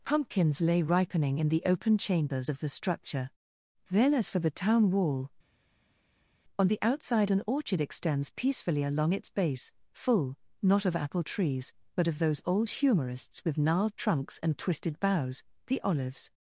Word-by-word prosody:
Pumpkins 195 - +1
lay 170 0 +3
ripening 165 -4 +1
in 155 - +2
the 160 +2 +1
open 200 +4 +3
chambers 150 -9 0
of 140 -2 -4
the 150 - -2
structure. 140 -5 -2 0.6
Then, 250 +10 +5
as 235 -6 +1
for 185 - -1
the 165 -2 +1
town 210 +5 +3
wall, 145 -9 0 1.3
on 195 - +5
the 210 +2 +1
outside 230 -4 +2
an 195 0 +2
orchard 230 - -1
extends 145 -1 0
peacefully 180 - 0
along 150 +3 0
its 195 - -3
base, 155 -10 0 0.2
full, 160 - 0 0.2
not 200 +1 +3
of 180 -3 +1
apple 165 +3 -2
trees, 140 -7 -2 0.2
but 175 -2 +1
of 155 -3 -2
those 155 -3 0
old 200 +6 +1
humorists 160 - 0
with 160 -3 -2
gnarled 175 +8 +1
trunks 135 -3 -1
and 160 -2 -1
twisted 165 -3 -2
boughs, 155 -10 0 0.2
the 265 - 0
olives. 135 -8 -2
170 Hz, 160 wpm, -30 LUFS, 145-200 Hz, 1.3 s, Then